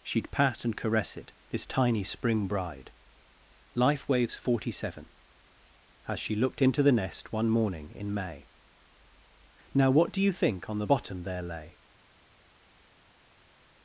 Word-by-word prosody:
she'd - - -2
pat 135 -4 +2
and 115 -3 -1
caress 110 -4 0
it, - - -13 0.2
this - - -3
tiny 120 -6 +2
spring 110 0 0
bride; 90 -9 -5 0.8
LIFE 135 +4 +2
WAVES 125 -4 +2
forty 120 -3 -1
seven - - -5 1.0
As - - -3
she 110 - -2
looked 130 +5 0
into 135 +2 +5
the 145 0 +7
nest 95 -7 -1
one 110 0 +1
morning 100 -10 0
in 100 0 -6
May, 95 -8 -6 1.3
Now 135 -1 +6
what 160 +6 +5
do 195 - -1
you 200 0 +5
think 105 - -1
on 105 -1 -4
the 105 - -3
bottom 100 -9 0
there 90 -1 -5
lay? 80 -1 -10
110 Hz, 145 wpm, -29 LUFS, 95-130 Hz, 1.3 s, the